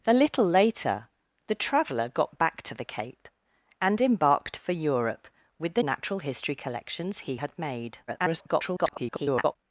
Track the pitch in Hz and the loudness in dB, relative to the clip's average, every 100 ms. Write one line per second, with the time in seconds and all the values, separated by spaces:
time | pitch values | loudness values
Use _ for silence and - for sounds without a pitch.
0 | - 247 294 - 190 180 220 - - 101 | 4 4 4 4 4 6 4 2 -2 -4
1 | 113 _ _ _ - 208 - 277 320 120 | -8 _ _ _ -8 -4 0 0 0 -2
2 | 117 - 151 - 165 - - - 123 - | -2 0 -2 0 -2 -2 -10 -8 -8 -8
3 | 117 - - _ _ _ _ _ 190 208 | -10 -12 -20 _ _ _ _ _ 0 2
4 | 254 220 147 139 - - - 175 156 127 | 2 4 4 4 0 -8 -6 -2 0 0
5 | 117 - - _ _ _ 165 - 147 131 | 0 -4 -14 _ _ _ -4 -2 -2 -4
6 | - 196 147 127 - 139 135 120 - - | -4 -6 -4 -6 -6 -6 -8 -10 -8 -6
7 | 175 202 - 123 143 - 156 123 117 - | -6 -6 -8 -6 -6 -6 -8 -6 -8 -12
8 | - 117 180 165 - 160 - 180 165 - | -12 -4 -2 -2 -2 -2 -2 -2 -2 -2
9 | 120 - 143 127 147 - _ | -8 -4 0 2 0 -2 _